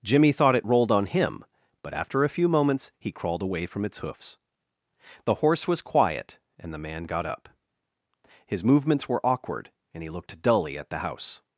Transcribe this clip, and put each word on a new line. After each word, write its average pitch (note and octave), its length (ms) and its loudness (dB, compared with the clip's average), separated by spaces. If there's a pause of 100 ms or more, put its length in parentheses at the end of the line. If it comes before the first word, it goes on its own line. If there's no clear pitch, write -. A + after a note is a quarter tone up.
Jimmy D3 280 6
thought C#3 240 4
it A#2+ 100 0
rolled A#2+ 260 4
on G2+ 140 4
him, G2 400 -2 (380)
but C#2+ 100 -8
after G#2+ 300 -2
a C#3+ 60 0
few F3 200 0
moments C#3+ 480 2
he - 140 -8
crawled E2+ 320 -4
away F2+ 240 -4
from G#2 180 -6
its - 140 -8
hoofs. - 400 -10 (880)
The A#2 100 2
horse D#3+ 320 0
was E3+ 140 -2
quiet E2+ 580 0 (200)
and E2 140 -10
the D#2 80 -8
man D#2+ 220 -8
got E2 220 -4
up. - 240 -10 (960)
His F2+ 180 -6
movements C#3+ 440 2
were - 180 -2
awkward B2 440 -4 (240)
and E2 80 -12
he D#2+ 80 -10
looked E2 320 -12
dully E2+ 360 2
at D2 120 -12
the D#2 100 -6
house. D2+ 440 -8 (160)